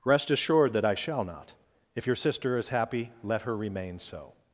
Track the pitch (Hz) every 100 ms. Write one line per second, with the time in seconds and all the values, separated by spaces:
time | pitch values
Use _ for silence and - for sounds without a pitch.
0 | 127 143 - 139 - 160 139 110 107 98
1 | - 143 92 78 - - _ _ _ -
2 | 123 123 156 - 131 123 107 127 113 123
3 | 117 - 101 110 123 110 107 95 92 87
4 | - 82 67 _ _